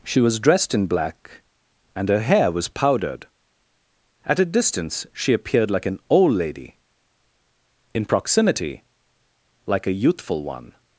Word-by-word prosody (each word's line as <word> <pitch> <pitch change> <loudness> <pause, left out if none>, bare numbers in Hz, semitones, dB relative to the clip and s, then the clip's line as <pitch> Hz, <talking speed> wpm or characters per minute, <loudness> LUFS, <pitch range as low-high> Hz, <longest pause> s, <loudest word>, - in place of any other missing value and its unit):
She 130 - +1
was 115 -2 +2
dressed 155 - +3
in 100 -2 +1
black - - -5 0.5
and 100 +2 -4
her 100 +1 +3
hair 110 - +3
was 85 +1 -3
powdered. 140 0 -1 1.0
At - - 0
a 190 - +5
distance 165 - -1
she - - 0
appeared 110 -2 +1
like 95 -2 -2
an 95 0 -4
old 190 - +6
lady, 75 -9 -5 1.2
in 110 -2 -2
proximity, 205 - +1 0.8
like - - -2
a - - +1
youthful 85 -5 -1
one. 65 -4 -11
100 Hz, 135 wpm, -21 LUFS, 85-140 Hz, 1.2 s, old